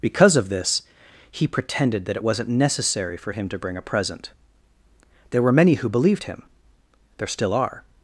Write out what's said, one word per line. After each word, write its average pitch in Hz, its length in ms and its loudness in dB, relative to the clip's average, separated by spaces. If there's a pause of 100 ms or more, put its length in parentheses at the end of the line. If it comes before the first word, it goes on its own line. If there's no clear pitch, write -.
Because 175 340 4
of 101 140 0
this 95 320 -4 (500)
he - 160 -2
pretended 113 580 -2
that 101 120 -4
it 107 60 -6
wasn't 110 280 -2
necessary 120 640 0
for 101 180 -8
him 101 160 -6
to 98 80 -8
bring 90 200 -6
a 90 40 -10
present. - 500 -6 (960)
There 123 120 2
were 123 100 4
many 156 240 6
who 120 120 -4
believed 139 360 2
him. - 200 -12 (760)
There 107 100 -6
still 98 260 -2
are. 123 300 -2 (200)